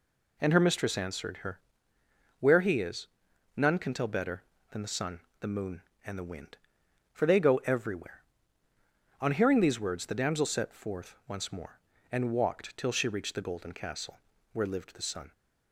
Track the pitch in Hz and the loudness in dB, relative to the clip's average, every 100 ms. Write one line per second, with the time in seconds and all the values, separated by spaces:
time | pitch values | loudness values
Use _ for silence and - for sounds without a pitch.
0 | _ _ _ _ 151 175 175 - 120 - | _ _ _ _ 4 6 6 2 -2 -2
1 | 92 - 92 92 98 92 _ _ _ _ | -6 -6 -10 -8 -10 -12 _ _ _ _
2 | _ _ _ _ 135 170 190 135 87 - | _ _ _ _ 6 6 6 0 -2 -8
3 | - _ _ _ _ - 147 175 139 127 | -14 _ _ _ _ 0 2 2 -2 -4
4 | 117 101 90 90 _ _ _ 107 104 - | -2 -2 -4 -8 _ _ _ -10 -8 -6
5 | 92 85 _ _ 104 101 95 90 _ _ | -6 -8 _ _ -6 -4 -6 -10 _ _
6 | - 95 87 82 67 - _ _ _ _ | -12 -10 -10 -12 -14 -20 _ _ _ _
7 | _ - 156 196 151 131 - 131 113 104 | _ -2 4 6 6 4 2 -2 -2 -8
8 | - - _ _ _ _ _ _ _ _ | -10 -20 _ _ _ _ _ _ _ _
9 | _ _ 139 143 240 269 170 117 101 90 | _ _ -2 4 6 6 4 2 -2 -4
10 | - 110 135 156 139 - 110 - 110 92 | -4 -2 0 0 0 0 -4 -8 -8 -8
11 | - - - 98 - 95 78 - _ _ | -10 -20 -12 -10 -8 -10 -12 -18 _ _
12 | _ 123 123 117 104 - - - 127 - | _ -4 -2 0 0 -2 -16 -6 -2 0
13 | 120 101 - - 92 87 85 87 87 76 | -2 -2 -6 -6 -6 -8 -10 -10 -10 -8
14 | - - _ _ _ 117 101 95 - - | -12 -16 _ _ _ -4 -2 -2 -8 -10
15 | - 85 71 _ _ _ _ | -10 -10 -14 _ _ _ _